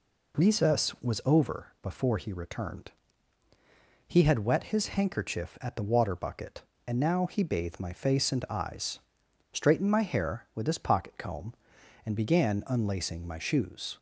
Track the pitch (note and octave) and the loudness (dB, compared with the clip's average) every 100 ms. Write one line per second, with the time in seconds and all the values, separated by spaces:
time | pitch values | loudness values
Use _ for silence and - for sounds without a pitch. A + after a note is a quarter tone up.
0 | _ _ _ - F#3+ G#3+ D#3+ D#3 - - | _ _ _ 2 4 4 2 2 -2 -4
1 | B2 A2 - D#3+ C3 - - _ F#2+ - | -2 0 4 4 4 -4 -10 _ -10 -2
2 | B2+ G#2+ - F2+ E2+ - F#2+ C#2 - _ | 0 0 -2 -8 -8 -6 -6 -8 -16 _
3 | _ _ _ _ _ _ _ _ _ _ | _ _ _ _ _ _ _ _ _ _
4 | _ F3 D3+ B2 G#2 C#3+ - G#3+ - - | _ 4 6 4 2 0 0 -4 -2 0
5 | G3 - F#2+ - E2+ - B2 - G#2 A#2+ | 0 -2 -4 -4 -6 -6 -6 -4 2 2
6 | G#2+ F2+ - - - - _ _ - A#2+ | 2 0 -6 -6 -12 -12 _ _ -4 0
7 | D3+ F3+ F3+ - F3+ F2 E2+ - F2+ - | 2 2 0 -2 0 0 -2 -6 -8 -2
8 | C3+ C#3 - C3 - G#2+ E2 - - - | 0 2 2 -2 -2 -4 -4 -6 -8 -10
9 | _ _ _ _ _ - - D#3+ G3 G#3+ | _ _ _ _ _ 0 4 4 4 2
10 | G3+ G#2+ D#2 G#2+ - - A2 E3 - G2 | 2 0 0 -4 -8 -4 -4 -4 2 2
11 | - - - D#2 G2 - _ - - - | 2 -10 -8 -8 -10 -14 _ -20 -20 -12
12 | - G#2+ A2 F3 A#2+ G2+ - B2 G#2 F#2+ | -6 -2 2 4 4 0 0 -2 0 -2
13 | - E2+ E2+ D#2+ - D3 F2+ - - - | -4 -6 -8 -8 0 0 0 -8 -12 -12